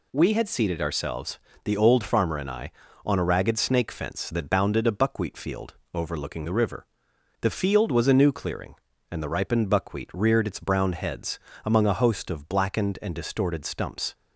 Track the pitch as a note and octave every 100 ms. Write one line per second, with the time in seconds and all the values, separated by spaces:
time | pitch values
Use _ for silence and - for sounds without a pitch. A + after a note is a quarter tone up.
0 | _ C3+ F3+ G#3+ G#3+ - G#2 D#2+ D2+ -
1 | D2+ B1 - - _ - - G#2 A2 B2
2 | - A2 F2 D2+ C#2 B1 B1+ _ - -
3 | - G2 F2 F2+ G2 A2+ - B2+ A#2+ -
4 | - - - E2+ D2+ F#2+ G2+ G#2+ A2+ G#2
5 | C3+ - E2+ - - A#1 A1+ _ _ E2+
6 | D#2+ D#2+ D2 E2 D#2 G2+ A#2 - _ _
7 | _ _ _ _ A2 - F#3+ G#3 A3 A#2+
8 | B2 C3 C#3+ - F2+ G#1+ G1+ - _ _
9 | _ E2+ D2+ E2+ G2 A#2 G2+ G2+ - D2
10 | B1 F2+ A2 A2+ G#2 - - F#2+ F#2+ F2
11 | F2+ C2+ G#1+ - - - A2 A2+ G#2 F#2+
12 | B2 G#2 - D#2 D2 G2 F#2+ - G2+ F#2+
13 | G2+ E2 - - F#2 E2 - - F2 -
14 | - - _